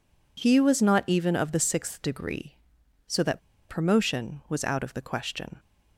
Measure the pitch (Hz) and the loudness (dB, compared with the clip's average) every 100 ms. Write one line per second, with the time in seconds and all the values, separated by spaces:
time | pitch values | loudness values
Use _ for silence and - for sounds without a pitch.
0 | _ _ _ - 240 254 277 262 208 196 | _ _ _ -2 4 6 4 4 4 4
1 | - 180 175 170 160 160 - 160 - - | 2 2 2 0 0 0 0 -2 -4 -8
2 | 151 135 - 80 - _ _ _ _ _ | -8 -6 -8 -8 -10 _ _ _ _ _
3 | _ - 165 - _ _ _ - 165 220 | _ -2 0 -2 _ _ _ -2 2 2
4 | - 127 117 147 _ 151 - 135 135 - | 2 -4 -8 -12 _ -4 -2 -4 -6 -10
5 | - 120 - - - - _ _ _ | -8 -8 -8 -10 -12 -16 _ _ _